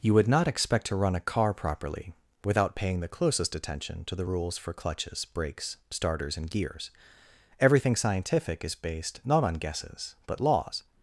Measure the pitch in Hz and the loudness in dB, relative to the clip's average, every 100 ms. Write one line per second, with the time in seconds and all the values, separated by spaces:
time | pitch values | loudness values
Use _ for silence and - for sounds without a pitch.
0 | 110 107 107 147 170 - - 113 - 98 | 8 6 6 4 2 -2 0 0 0 0
1 | 98 90 - 117 107 101 80 76 73 - | 2 2 0 2 2 2 -4 -4 -6 -8
2 | 92 - _ _ 101 104 95 - 98 90 | -10 -16 _ _ 0 2 2 0 -2 0
3 | 85 - 170 - 85 80 - 73 - 82 | -4 0 0 0 -2 -4 -6 -6 -8 -10
4 | 85 90 90 90 85 - - 80 87 80 | -8 -4 -2 -2 -2 -6 -8 -4 -4 -4
5 | - - - - 78 - - - _ - | -8 -8 -8 -4 -4 -6 -12 -12 _ -2
6 | 85 80 71 78 80 107 85 - - _ | -2 0 -4 -4 -4 -2 -4 -6 -14 _
7 | - - - - _ _ 135 139 131 117 | -20 -20 -20 -20 _ _ 6 6 4 2
8 | 113 95 - 160 - 80 82 - 82 80 | 2 0 2 0 0 -6 -6 -6 -6 -6
9 | - - 127 156 110 80 78 78 - - | -8 -8 2 2 2 -2 -6 -6 -10 -14
10 | - - - - 139 117 - - _ _ | -16 -16 -8 -2 2 2 0 -10 _ _